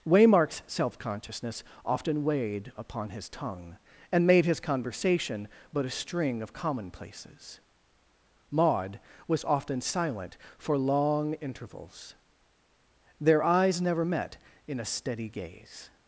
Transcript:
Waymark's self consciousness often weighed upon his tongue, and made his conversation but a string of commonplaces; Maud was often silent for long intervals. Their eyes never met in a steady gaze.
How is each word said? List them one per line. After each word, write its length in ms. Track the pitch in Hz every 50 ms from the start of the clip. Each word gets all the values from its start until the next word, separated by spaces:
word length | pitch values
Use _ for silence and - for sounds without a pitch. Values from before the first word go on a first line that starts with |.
| _
Waymark's 580 | 165 165 202 226 233 208 180 156 - - - -
self 320 | - - - 147 120 -
consciousness 640 | - - 123 104 104 - - 110 - - 117 110 - - - - - -
often 380 | - 123 143 - 170 151 151 143
weighed 480 | 151 151 139 120 107 104 101 98 - -
upon 340 | - 117 - - 120 107 107
his 200 | 90 101 - -
tongue, 480 | - - 151 120 98 90 87 85 87 - _ - - - - _
and 140 | - 175 170
made 200 | 180 180 180 156
his 140 | 170 160 -
conversation 880 | - - 139 131 117 120 107 - - 190 180 170 - - 120 104 104 - - - - _ -
but 120 | 147 131
a 40 | 127
string 520 | - - - - 180 175 160 139 120 113
of 120 | 110 - -
commonplaces; 1040 | - - 160 139 120 101 90 - - 98 - - - - - - - - - - - _ _ _ _ _ _ _ _ _ _ _ _ _ _ _ _ _ _
Maud 500 | 143 151 170 160 123 98 92 98 101 - _ - - - -
was 160 | - 165 151 -
often 380 | - 151 139 - - 139 127
silent 560 | - - - 185 170 156 120 101 92 87 - _ - - -
for 200 | _ - - 147
long 560 | 139 131 135 139 143 143 147 151 147 151 151 156
intervals. 800 | - 151 135 120 - 120 - - 98 82 85 - - - - - _ _ _ _ _ _ _ _ _ _ _ _ _ _ _ _ _ _ _ _ _
Their 240 | 151 156 156 156 -
eyes 380 | 170 175 185 190 190 175 175
never 240 | 180 180 170 165 165
met 320 | 170 180 135 90 - - - _ - - _ _
in 120 | - 139 123
a 60 | 110
steady 440 | - - - _ 135 120 110 113 107
gaze. 640 | 107 104 90 82 92 - - - - - - - _ _ _